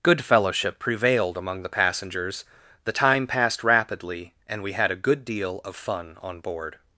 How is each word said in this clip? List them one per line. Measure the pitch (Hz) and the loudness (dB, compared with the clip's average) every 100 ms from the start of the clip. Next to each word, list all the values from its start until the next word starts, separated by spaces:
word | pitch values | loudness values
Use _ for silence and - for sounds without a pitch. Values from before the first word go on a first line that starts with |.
Good | 175 165 | 4 4
fellowship | 123 113 95 - 95 - | 6 6 6 -2 -4 -4
prevailed | - 110 120 123 90 87 | -4 0 2 2 0 -2
among | 92 92 | -6 -6
the | 90 | -6
passengers, | 104 92 - 95 90 90 - - _ _ _ | 0 0 0 -8 -6 -6 -8 -16 _ _ _
the | - | -6
time | - 135 135 127 | 2 2 2 0
passed | 127 117 - | 2 2 2
rapidly, | 113 117 110 95 87 87 87 _ - | 4 4 4 -8 -8 -10 -12 _ -12
and | 107 | -8
we | 98 | -6
had | 98 101 | 0 0
a | |
good | 92 127 143 | 0 0 0
deal | 120 110 92 95 | -2 -4 -4 -6
of | 98 | -12
fun | 90 - 95 85 78 | -10 -6 -6 -8 -12
on | 92 87 | -12 -8
board. | 92 85 80 - _ | -8 -8 -8 -12 _